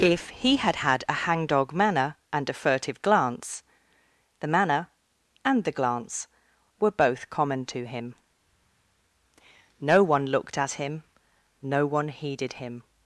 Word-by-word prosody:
If 175 -1 +4
he 260 +2 +3
had 170 -10 +1
had 130 -2 +2
a - - 0
hangdog 155 -5 +1
manner 155 -8 +2 0.2
and 145 -3 -2
a - - -3
furtive 130 0 -1
glance, 160 -13 +1 0.8
the - - -6
manner 160 -1 +2 0.6
and 255 -5 +3
the 155 - -2
glance 120 -4 -3 0.5
were 215 - +4
both 125 - +1
common 135 -4 -2
to 125 -1 -7
him. 120 0 -10 1.6
No 165 +7 +6
one 145 -6 +3
looked 135 - -2
at 140 +1 -2
him, 150 +2 -6 0.6
no 140 +1 +1
one 150 +1 -1
heeded 135 -2 -7
him. 120 -2 -12
145 Hz, 140 wpm, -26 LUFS, 130-165 Hz, 1.6 s, No